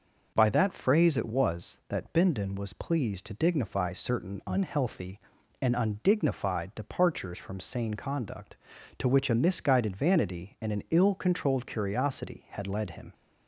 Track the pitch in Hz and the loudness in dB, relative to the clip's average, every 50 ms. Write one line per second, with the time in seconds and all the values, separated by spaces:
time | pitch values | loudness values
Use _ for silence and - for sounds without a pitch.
0 | _ _ _ _ _ _ _ - 110 110 104 139 185 196 - - - - 143 165 | _ _ _ _ _ _ _ 4 4 6 6 4 2 2 -2 -2 0 2 4 6
1 | 175 170 143 127 - - 110 131 127 90 85 85 - - - - _ _ 101 92 | 4 4 2 0 -4 -2 0 0 0 0 0 -2 -4 -6 -6 -8 _ _ -6 -6
2 | - - _ 165 185 190 139 110 101 98 98 98 101 101 - _ - - 170 165 | -6 0 _ 4 4 4 2 0 -2 -2 -4 -4 -6 -6 -6 _ -4 -2 0 0
3 | 135 110 98 92 - - 107 - 156 180 170 156 107 - - 98 92 87 92 - | 0 0 -2 -4 -6 -10 -4 0 0 2 2 0 -2 -2 -2 -2 -2 -2 -4 -6
4 | - - 123 - - 95 101 - - - 185 196 190 - - 147 131 120 - - | -2 -2 -2 -2 -2 -6 -8 -6 -4 -2 -2 -2 -2 0 0 -2 -2 -2 -4 -6
5 | 92 92 98 - _ - _ _ _ _ _ _ 135 123 120 123 117 107 104 104 | -8 -8 -8 -14 _ -20 _ _ _ _ _ _ 0 0 2 2 0 -2 -2 0
6 | _ 185 226 214 - 127 - - - 98 92 87 85 92 _ - 101 _ - - | _ 2 2 4 2 -2 0 0 -2 -2 -2 -2 -4 -6 _ -10 -10 _ 0 2
7 | 185 175 - - - 90 87 - - - 98 95 - - - 123 117 110 107 104 | 2 2 2 -2 -8 -8 -8 -10 -10 -10 -8 -4 -4 -2 -2 -2 -2 -2 -4 -4
8 | - 139 143 143 113 98 - - 104 _ - _ _ - - - - - - _ | -4 -4 -4 -4 -4 -6 -8 -12 -12 _ -20 _ _ -20 -20 -20 -20 -20 -10 _
9 | - 127 131 139 - - 117 117 135 180 180 - - - 131 127 113 107 95 101 | 0 2 2 4 4 4 2 4 4 2 2 2 2 2 4 4 2 0 -2 0
10 | 131 170 196 160 110 90 92 85 90 - - _ 113 107 104 104 - _ 165 170 | 2 2 4 4 2 0 -2 -8 -8 -12 -12 _ -4 -2 -2 -2 -2 _ 2 4
11 | 185 202 190 - - 185 175 - - 139 135 127 120 - - 113 104 98 101 120 | 4 2 0 0 0 0 0 2 0 0 0 0 -2 -4 -4 -2 -2 0 0 0
12 | 135 139 127 - - 92 - - _ _ - - 98 98 95 107 110 - - 90 | 0 0 -2 -4 -8 -8 -10 -14 _ _ -8 -6 -4 -2 -2 -2 -2 -4 -6 -12
13 | - 107 - _ _ _ _ _ _ | -14 -14 -16 _ _ _ _ _ _